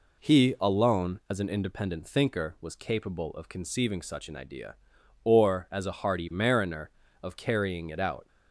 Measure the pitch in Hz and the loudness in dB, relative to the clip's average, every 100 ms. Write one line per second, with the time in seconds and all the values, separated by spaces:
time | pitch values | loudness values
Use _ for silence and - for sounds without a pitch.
0 | _ _ - 151 127 - 101 98 120 101 | _ _ 4 6 6 4 2 4 4 4
1 | 90 92 _ 98 98 101 95 - 101 82 | 0 -4 _ -4 -2 -2 -4 -4 -4 -4
2 | - 139 139 92 80 - 82 - - 110 | -2 0 0 0 -6 -8 -14 -12 -4 -4
3 | 101 87 80 - 82 92 87 - 123 92 | -4 -6 -8 -8 -12 -12 -6 -2 -2 -2
4 | - 76 - 71 65 67 52 - _ _ | -8 -12 -10 -14 -12 -14 -14 -16 _ _
5 | _ _ 113 113 104 92 - 98 95 - | _ _ 6 8 8 2 -4 -6 -6 -4
6 | 101 92 85 90 117 123 92 78 78 _ | -4 -2 -4 0 2 2 0 -6 -12 _
7 | _ _ 92 - - 110 98 87 82 80 | _ _ -12 -8 -4 -2 -2 -4 -8 -4
8 | 95 67 _ _ _ | -4 -4 _ _ _